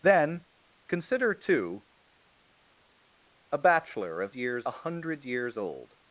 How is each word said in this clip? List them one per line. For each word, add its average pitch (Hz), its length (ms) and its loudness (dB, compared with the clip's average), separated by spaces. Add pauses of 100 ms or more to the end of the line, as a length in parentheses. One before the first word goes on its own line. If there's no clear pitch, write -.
Then, 170 440 4 (420)
consider, 226 460 0
too, 104 520 -2 (1700)
a 147 60 0
bachelor 143 640 2
of 98 140 -6
years 123 320 -4
a 123 60 -2
hundred 160 540 -8
years 123 340 -4
old. 73 360 -8 (160)